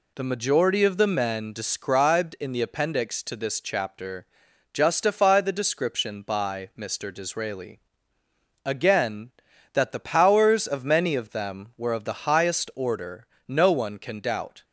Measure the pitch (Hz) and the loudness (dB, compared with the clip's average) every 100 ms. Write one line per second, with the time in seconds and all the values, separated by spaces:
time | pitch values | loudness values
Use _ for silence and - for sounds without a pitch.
0 | _ - 131 123 123 147 185 202 202 185 | _ -8 -4 -4 2 4 4 4 2 4
1 | 208 165 117 110 107 107 - - - 131 | 2 2 0 -2 -6 -8 -8 -6 2 4
2 | 147 170 165 - 139 123 113 - 156 143 | 6 4 0 -6 -6 -2 -2 -2 -2 -2
3 | 117 - - 113 110 - - 107 95 _ | -4 -6 -10 -6 -6 -6 -6 -4 -4 _
4 | 95 92 - _ _ _ _ - 151 - | -10 -10 -14 _ _ _ _ 0 0 2
5 | 214 202 190 196 190 190 202 - 120 - | -2 2 4 4 2 -4 -6 -4 -4 -4
6 | 113 101 101 104 101 95 95 - 101 - | -6 -8 -4 -2 -2 -6 -12 -10 -8 -6
7 | 104 92 95 - 110 98 95 - _ _ | -8 -8 -10 -6 -6 -8 -12 -16 _ _
8 | _ _ _ _ _ _ 139 135 170 196 | _ _ _ _ _ _ -6 0 4 4
9 | 117 107 120 _ _ _ _ - 131 120 | 2 -4 -14 _ _ _ _ 0 0 -4
10 | - 165 185 208 214 220 - 139 127 160 | -2 4 6 6 4 2 0 -4 2 2
11 | 180 139 110 110 101 95 107 - 117 113 | 2 -2 -2 -6 -6 -8 -14 -6 -4 -2
12 | 110 104 - 156 175 170 - - 127 107 | -4 -6 2 2 2 -2 -8 -4 -2 -2
13 | 90 90 _ _ - 139 190 151 107 104 | -6 -12 _ _ -4 2 4 4 -2 -6
14 | - 107 113 107 - - _ | -10 -6 -4 -4 -6 -14 _